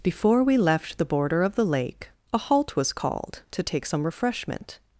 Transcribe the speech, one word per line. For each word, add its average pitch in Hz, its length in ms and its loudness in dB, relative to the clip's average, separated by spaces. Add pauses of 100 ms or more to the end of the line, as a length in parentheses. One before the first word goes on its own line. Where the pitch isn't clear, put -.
Before 220 400 4
we 269 140 4
left 160 400 2
the 165 80 2
border 147 380 0
of 202 100 0
the 233 120 0
lake, 139 440 -2 (240)
a 233 40 0
halt 285 380 2
was - 160 0
called - 580 -6
to - 120 -6
take - 240 -4
some 147 180 -2
refreshment. - 720 -4 (220)